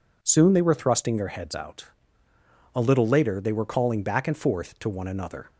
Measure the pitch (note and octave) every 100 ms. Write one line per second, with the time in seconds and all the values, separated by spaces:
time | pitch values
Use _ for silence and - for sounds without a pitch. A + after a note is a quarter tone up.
0 | _ _ - D#3 E3+ F#3 E3+ D#3 C3 A#2
1 | - A2+ F#2 - E2 D2+ D2+ - - _
2 | _ _ _ _ _ _ _ B2+ A#2+ C3
3 | A2+ C#3+ B2+ G2 G#2 A2 G#2 - B2 A2
4 | G2 G#2+ D3 D3+ D3 F2+ E2 _ A2+ F#2
5 | F#2 F#2+ E2+ - -